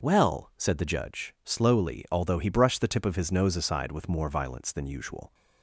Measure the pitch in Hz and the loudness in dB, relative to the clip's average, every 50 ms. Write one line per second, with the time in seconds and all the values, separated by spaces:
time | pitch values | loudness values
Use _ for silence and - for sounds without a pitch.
0 | - 135 190 208 143 90 73 - - - _ _ - - 87 76 87 73 87 69 | 2 4 4 6 6 4 2 -2 -10 -14 _ _ -2 -2 0 0 0 -2 -2 -4
1 | - - - - - - _ _ _ - - - 113 117 123 110 92 76 64 - | -4 -8 -10 -14 -14 -14 _ _ _ -8 -2 2 4 4 6 4 2 0 -4 -8
2 | - - - 87 87 87 90 82 87 98 - 117 123 127 - - - 110 - - | -6 -2 0 0 2 0 0 0 0 0 4 4 4 4 4 0 -2 0 0 0
3 | - 104 85 95 85 80 92 90 95 98 85 87 80 - 85 71 67 - 73 78 | -2 0 -2 -2 -2 0 2 2 2 2 2 0 -2 -2 -2 -2 -4 -4 -6 -8
4 | - - 85 78 78 73 71 76 69 65 62 64 - - - 76 69 69 69 64 | -4 -2 -2 -2 -2 -2 -2 -2 -4 -4 -8 -8 -10 -8 -6 -6 -6 -6 -6 -8
5 | - - - - - - _ _ _ _ _ _ | -8 -10 -12 -12 -14 -18 _ _ _ _ _ _